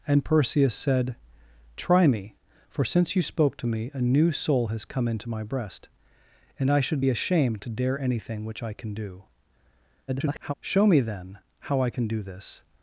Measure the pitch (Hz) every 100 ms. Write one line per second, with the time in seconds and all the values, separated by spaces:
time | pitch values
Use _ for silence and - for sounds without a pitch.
0 | - 143 - 156 139 151 123 - - 131
1 | 123 120 - - - - - - - 180
2 | 170 113 101 _ _ _ _ - 131 175
3 | 175 190 160 - 147 - 120 110 113 135
4 | 123 135 165 151 - 131 113 113 - 131
5 | 120 110 117 110 107 131 104 - - _
6 | _ _ _ _ _ _ 135 143 135 143
7 | 131 123 - 180 131 107 123 110 127 135
8 | 135 120 - 107 110 110 113 104 110 104
9 | 104 92 - _ _ _ _ _ _ _
10 | - 131 143 - - - - 190 214 160
11 | 110 98 92 101 _ _ - 139 123 127
12 | 113 110 95 92 - - _ _